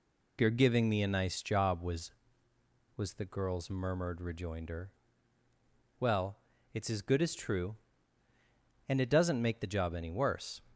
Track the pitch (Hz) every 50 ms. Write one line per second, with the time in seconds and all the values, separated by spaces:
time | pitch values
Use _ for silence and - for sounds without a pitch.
0 | _ _ _ _ _ _ _ - 117 110 113 120 135 127 117 120 113 110 107 104
1 | 101 98 98 95 95 92 - - - - 104 98 98 95 90 85 87 87 85 82
2 | 82 - - _ _ _ _ _ _ _ _ _ _ _ _ _ _ _ _ -
3 | 104 92 - - 104 90 - 98 95 92 90 87 85 - 98 92 92 92 92 90
4 | 90 87 85 85 87 87 82 85 90 85 82 82 82 80 82 82 92 98 _ _
5 | _ _ _ _ _ _ _ _ _ _ _ _ _ _ _ _ _ _ _ _
6 | 127 120 107 95 92 98 101 _ _ _ _ _ _ _ - 113 - - 113 104
7 | - - 131 143 170 165 - - - - 107 92 87 95 107 - _ _ _ _
8 | _ _ _ _ _ _ _ _ _ _ _ _ _ _ _ _ _ - 135 131
9 | 127 120 139 156 175 170 151 120 117 117 113 - - 95 98 101 90 87 85 85
10 | 85 80 82 104 139 123 - - - - - - - - -